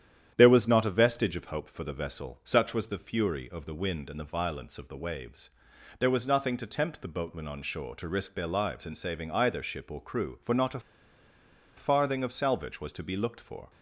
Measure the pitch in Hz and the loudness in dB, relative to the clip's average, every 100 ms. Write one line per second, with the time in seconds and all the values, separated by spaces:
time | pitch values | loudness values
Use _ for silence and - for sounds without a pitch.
0 | _ - - - 123 123 107 113 107 92 | _ -20 -10 10 10 10 8 4 4 4
1 | 120 - 104 87 - 78 - - 73 69 | 4 4 -2 -2 -6 -8 -8 -8 -8 -6
2 | 71 - 67 - - 120 113 117 98 95 | -6 -6 -8 -10 2 2 2 -4 -4 -8
3 | - 113 101 73 62 85 76 78 95 80 | -4 0 0 -2 -6 -10 -10 -4 -2 -2
4 | 69 76 73 85 87 71 64 - 69 69 | -6 -10 -6 -2 -2 -4 -10 -12 -12 -8
5 | 85 76 62 - - _ - - - - | -6 -6 -10 -14 -16 _ -20 -20 -20 0
6 | 127 127 127 139 135 123 110 - 160 - | 2 2 2 0 0 -4 -6 -4 -4 -4
7 | 92 82 82 82 76 71 71 80 65 64 | -8 -6 -6 -6 -8 -8 -6 -6 -8 -8
8 | 85 95 - - 82 95 104 60 82 78 | -4 -2 -2 -6 -2 -2 -2 -6 -8 -6
9 | 92 80 80 90 123 80 - - - 73 | -4 -6 -4 0 0 0 -6 -10 -8 -10
10 | - 123 80 60 - 120 131 123 - _ | -6 -4 -4 -6 -2 0 0 -4 -12 _
11 | - - - - - - _ - - 143 | -20 -20 -20 -20 -20 -20 _ -8 2 4
12 | 143 135 127 - 139 113 67 - 76 - | 4 0 0 0 0 0 -2 -8 -8 -6
13 | 80 95 117 - - - - - | -4 -2 -2 -4 -14 -14 -14 -20